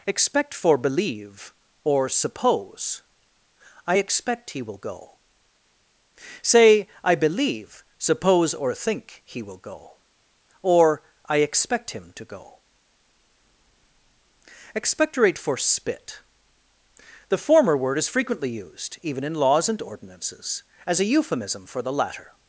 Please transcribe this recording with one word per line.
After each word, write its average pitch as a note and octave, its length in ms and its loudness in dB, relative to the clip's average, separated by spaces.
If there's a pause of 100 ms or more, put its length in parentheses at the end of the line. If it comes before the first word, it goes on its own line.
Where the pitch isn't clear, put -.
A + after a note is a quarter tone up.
Expect C#4+ 480 -2
for D#3 240 4
Believe, A#2+ 720 -4 (300)
or C#3 260 2
Suppose. - 920 -4 (840)
"I F3+ 120 0
expect A#3 560 -4
he C3+ 100 -8
will G#2+ 160 -10
go." F#2 400 -12 (1200)
Say, A3 460 6 (160)
I F3+ 120 4
believe D#3 680 -2 (140)
(suppose E3+ 560 2
or B2+ 200 -4
think) - 520 -8
he B2 160 -10
will G2 160 -14
go; E2 400 -18 (640)
or, E3 400 6 (240)
I D3+ 120 0
expect A3+ 520 -2
him F#2 260 -14
to A2+ 80 -16
go. - 360 -18 (2250)
Expectorate A3 640 0
for C3+ 200 -4
Spit. - 640 -6 (1040)
The F#3+ 100 0
former C#4 380 4
word C3 220 0
is D3+ 100 -2
frequently A3+ 420 -4
used, G2 520 -12
even C3+ 240 -6
in D#3+ 80 -6
laws D3 340 4
and A3 140 -4
ordinances, - 840 -12 (220)
as F3 160 0
a G3+ 40 2
euphemism B2+ 600 -2
for B2+ 160 -8
the B2 100 -4
latter. A#2+ 400 -4 (180)